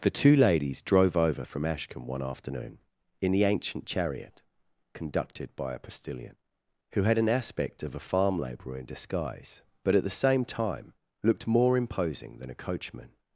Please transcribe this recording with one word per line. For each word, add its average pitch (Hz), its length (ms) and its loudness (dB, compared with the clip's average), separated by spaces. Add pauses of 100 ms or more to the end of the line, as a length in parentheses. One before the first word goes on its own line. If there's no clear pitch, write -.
The - 80 0
two 143 260 6
ladies 82 460 4
drove 95 340 6
over 80 300 2
from 71 180 -6
Ashcombe 73 440 -6
one 65 160 -4
afternoon 64 560 -8 (420)
in 95 100 2
the 98 120 4
ancient - 420 -2
chariot, 78 560 -4 (520)
conducted 73 640 -6
by 67 200 -4
a 60 40 -14
postilion, 62 580 -10 (560)
who 98 100 2
had 110 160 4
an 113 100 4
aspect 113 540 -2
of 69 100 -6
a 71 60 -8
farm 95 400 0
labourer 64 400 -8
in 64 60 -10
disguise, 69 760 -8 (220)
but 95 100 2
at 95 100 4
the 95 60 -2
same 131 340 2
time 78 520 -4 (260)
looked 107 240 2
more 123 320 4
imposing 73 640 -4
than 64 100 -10
a 62 60 -10
coachman. 60 560 -8 (240)